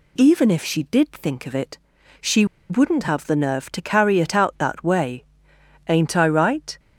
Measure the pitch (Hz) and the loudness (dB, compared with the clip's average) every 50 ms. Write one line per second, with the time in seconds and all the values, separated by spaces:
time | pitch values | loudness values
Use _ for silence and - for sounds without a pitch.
0 | _ _ _ - 254 285 349 - 269 220 175 156 - - - 160 147 _ - 254 | _ _ _ 4 4 4 4 4 2 2 2 0 -4 -6 -6 -6 -6 _ 0 0
1 | 302 _ - - - 156 135 123 - 135 123 135 131 _ - _ _ _ _ _ | 0 _ -4 -8 -6 -6 -6 -6 -10 -8 -6 -6 -6 _ -12 _ _ _ _ _
2 | _ _ - _ - - - 220 208 202 _ _ _ - 180 240 285 - 349 285 | _ _ -20 _ -8 0 2 2 2 2 _ _ _ -6 0 0 2 2 0 -2
3 | - 175 156 143 - - 156 147 147 135 135 135 - - - - - - - 214 | -2 -2 -4 -4 -2 -2 -2 0 0 -2 -2 -4 -8 -10 -14 -12 -8 0 0 2
4 | 214 208 196 185 165 - - 202 196 - _ _ 151 131 - - - 165 185 180 | 2 4 2 0 0 0 2 0 0 0 _ _ -4 -4 -4 -4 -2 -2 0 0
5 | 147 127 123 120 _ _ _ _ _ _ _ _ _ _ _ _ _ - 165 165 | -2 -4 -8 -12 _ _ _ _ _ _ _ _ _ _ _ _ _ 0 0 0
6 | 165 151 - 180 165 160 156 156 160 208 277 311 _ - - _ _ _ _ | 0 0 2 2 2 2 2 2 2 0 -2 -4 _ -12 -18 _ _ _ _